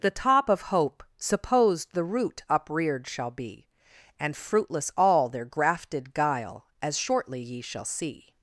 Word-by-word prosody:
The 200 Hz, -, +4 dB
top 265 Hz, +2 st, +4 dB
of 195 Hz, -4 st, +4 dB
hope 150 Hz, -7 st, 0 dB
supposed 205 Hz, -5 st, +2 dB
the 175 Hz, -2 st, 0 dB
root 225 Hz, +8 st, -3 dB
upreared 155 Hz, -3 st, 0 dB
shall 120 Hz, -3 st, -5 dB
be, 120 Hz, -4 st, -12 dB, 0.5 s
And 150 Hz, 0 st, -2 dB
fruitless 175 Hz, -9 st, -1 dB
all 185 Hz, -9 st, +6 dB
their 120 Hz, -1 st, -7 dB
grafted 150 Hz, -1 st, -1 dB
guile, 145 Hz, -6 st, -1 dB, 0.2 s
as 150 Hz, 0 st, -1 dB
shortly 195 Hz, -, -1 dB
ye 120 Hz, 0 st, -10 dB
shall 120 Hz, -, -8 dB
see. -, -, -6 dB
155 Hz, 150 wpm, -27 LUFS, 130-195 Hz, 0.5 s, all